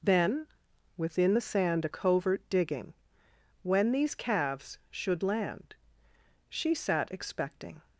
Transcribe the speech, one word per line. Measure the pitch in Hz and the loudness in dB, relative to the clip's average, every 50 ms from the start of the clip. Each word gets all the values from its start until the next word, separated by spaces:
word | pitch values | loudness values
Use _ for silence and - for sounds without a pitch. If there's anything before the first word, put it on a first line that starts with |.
| - | 4
Then, | 196 190 180 175 175 254 311 311 _ _ _ _ _ _ _ _ _ _ | 4 4 6 4 4 2 -2 -6 _ _ _ _ _ _ _ _ _ _
within | - 165 165 - 180 180 185 | -4 -4 -2 2 4 4 4
the | 202 233 | 4 2
sand | - - - 202 185 175 170 165 160 | 0 0 -2 0 2 2 2 0 -2
A | |
covert | 151 - - - 185 180 180 180 190 185 202 _ _ | -2 -6 0 2 2 2 4 2 0 -2 -2 _ _
digging, | 190 185 170 - 147 123 - - - _ _ _ _ _ _ _ _ _ _ _ _ _ | 0 0 0 0 -4 -6 -6 -12 -18 _ _ _ _ _ _ _ _ _ _ _ _ _
when | - 180 185 196 208 233 | -2 0 2 2 4 2
these | 254 277 294 294 - | 2 2 0 0 -2
calves | - - 240 220 175 147 139 139 135 - - - - _ _ | -6 -4 -2 0 0 0 0 -2 -6 -10 -18 -18 -20 _ _
should | - - - 196 180 165 | -12 -6 -2 -2 0 0
land, | 196 190 208 226 208 135 - - - _ - _ _ _ _ _ _ _ _ _ _ _ _ _ _ _ | 0 0 0 0 -2 -4 -6 -10 -14 _ -20 _ _ _ _ _ _ _ _ _ _ _ _ _ _ _
She | - - - 311 330 | -10 -4 0 0 0
sat | - - - 170 156 131 - | 0 0 0 0 0 0 -4
expecting. | - - - - - - 143 147 _ _ - 180 165 151 _ _ _ | -6 -10 -10 -8 -4 -4 -6 -6 _ _ -14 -14 -14 -16 _ _ _